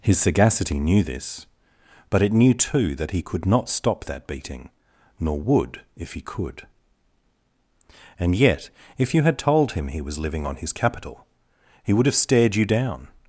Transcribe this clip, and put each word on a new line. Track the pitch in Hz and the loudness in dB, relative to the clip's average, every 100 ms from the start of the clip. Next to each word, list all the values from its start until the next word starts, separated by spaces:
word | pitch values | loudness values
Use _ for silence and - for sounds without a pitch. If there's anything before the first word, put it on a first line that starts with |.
His | - 92 | 2 2
sagacity | - 80 110 - 90 71 | 2 4 4 2 -4 -2
knew | 76 143 | 2 2
this, | 73 65 - - - _ _ _ _ - _ | 2 -6 -12 -16 -20 _ _ _ _ -20 _
but | 98 | 0
it | 101 | 2
knew | 113 127 | 6 4
too | 123 - 147 95 69 | 4 0 0 -2 -2
that | 87 | -4
he | 90 | -4
could | - 92 95 | -4 -4 2
not | 117 117 | 0 0
stop | - 120 104 - | -2 -2 -2 -8
that | 65 - | -12 -10
beating, | 71 - 67 - _ _ _ _ _ | -12 -10 -14 -14 _ _ _ _ _
nor | 80 73 | -4 -2
would | 98 135 62 - _ - | 2 0 0 -10 _ -16
if | - | -12
he | - | -12
could. | - - 76 67 - _ _ _ _ _ _ _ _ _ _ _ _ - - - | -10 -8 -8 -10 -20 _ _ _ _ _ _ _ _ _ _ _ _ -20 -20 -4
And | 87 | -2
yet, | 92 131 73 - _ - - | 4 4 2 -6 _ -20 -4
if | 127 | 0
you | 160 | 2
had | 156 135 | 2 2
told | - 156 143 | 2 2 2
him | 90 69 | -2 -6
he | 76 | -6
was | 71 73 | -8 -6
living | 78 78 71 | -4 -4 -6
on | 67 | -8
his | 78 | -10
capital, | - 117 - - - _ _ _ _ _ _ | -2 -2 -2 -16 -18 _ _ _ _ _ _
he | - | 0
would | 104 123 | 2 2
have | - | 0
stared | - 123 117 101 | 2 4 4 2
you | |
down. | 104 110 131 69 67 _ | 0 0 -2 -8 -14 _